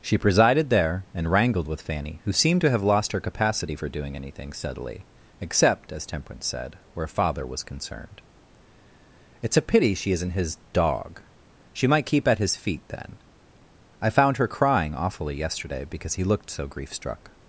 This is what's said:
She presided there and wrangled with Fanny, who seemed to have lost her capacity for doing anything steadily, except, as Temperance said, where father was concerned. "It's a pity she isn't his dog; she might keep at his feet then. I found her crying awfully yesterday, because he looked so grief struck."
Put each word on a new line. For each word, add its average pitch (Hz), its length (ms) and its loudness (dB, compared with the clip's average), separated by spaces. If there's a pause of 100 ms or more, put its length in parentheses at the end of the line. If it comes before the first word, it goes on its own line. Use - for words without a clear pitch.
She - 160 0
presided 117 540 4
there 92 420 2
and 82 160 -2
wrangled 95 380 2
with 78 160 -6
Fanny, 76 420 -8
who 101 80 -2
seemed 175 280 2
to 156 100 4
have 113 100 0
lost 101 300 2
her 101 80 -2
capacity 92 560 -2
for 73 160 -6
doing 69 260 -6
anything 69 380 -10
steadily, 64 520 -8 (340)
except, - 520 0
as 80 140 -10
Temperance - 400 -10
said, 64 320 -8 (160)
where 80 140 -4
father 73 380 0
was 65 160 -8
concerned. - 600 -12 (1200)
"It's - 160 2
a 143 100 2
pity 123 260 4
she 98 180 -2
isn't 90 180 0
his 87 260 -2 (160)
dog; 73 500 0 (520)
she - 120 2
might 143 200 4
keep 147 200 2
at 113 120 4
his 98 180 0
feet - 320 -6
then. - 320 -12 (800)
I 110 80 0
found 139 300 4
her 123 100 2
crying 98 460 2
awfully 73 420 -4
yesterday, 71 480 -6
because 78 300 -8
he 92 100 -2
looked 98 260 0
so 73 160 -6
grief 69 280 -10
struck." - 380 -10 (160)